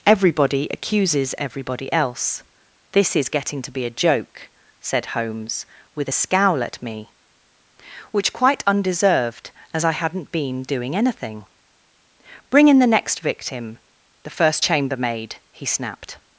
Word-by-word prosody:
"Everybody 155 -9 +4
accuses 170 -11 0
everybody 135 -1 -6
else. 150 -7 0 0.5
This 200 -2 +3
is 135 - +1
getting 145 -1 -3
to 130 - -9
be 130 -1 -4
a - - -3
joke," 115 - -1 0.3
said - - -2
Holmes, 110 -1 -5 0.3
with 145 -2 -5
a - - -1
scowl 185 -5 +3
at - - -10
me, 110 -3 -10 1.0
which 205 -2 +1
quite 260 +4 +2
undeserved, 185 - +1 0.2
as 160 +1 0
I 165 - +3
hadn't 160 +1 -4
been 135 -5 -3
doing 130 +2 -4
anything. 125 - -2 1.0
"Bring 290 +2 +8
in 280 -2 +8
the 255 - +7
next 225 -2 +2
victim, 120 -7 -5 0.5
the - - -11
first 155 -1 +2
chambermaid," 125 -8 0
he - - -15
snapped. - - -4
145 Hz, 135 wpm, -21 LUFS, 125-190 Hz, 1.0 s, Bring